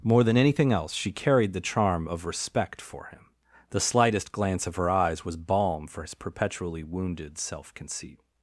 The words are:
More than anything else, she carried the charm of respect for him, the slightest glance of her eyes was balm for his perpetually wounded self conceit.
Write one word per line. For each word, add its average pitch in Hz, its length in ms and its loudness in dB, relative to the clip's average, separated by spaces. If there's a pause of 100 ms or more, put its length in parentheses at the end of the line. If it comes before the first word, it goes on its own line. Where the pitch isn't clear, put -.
More 117 200 6
than 113 140 4
anything 139 340 4
else, 82 220 0
she - 180 -4
carried 117 420 2
the 92 80 -4
charm 90 460 2
of 85 180 -6
respect - 560 -4
for - 240 -14
him, - 220 -20 (420)
the 101 100 -2
slightest 117 520 2
glance 95 340 0
of 87 100 -6
her 87 140 0
eyes 87 340 2
was 82 140 -6
balm 85 480 0
for 82 180 -12
his 80 140 -12
perpetually 85 720 -6
wounded 80 520 -6
self - 380 -12
conceit. - 460 -14 (220)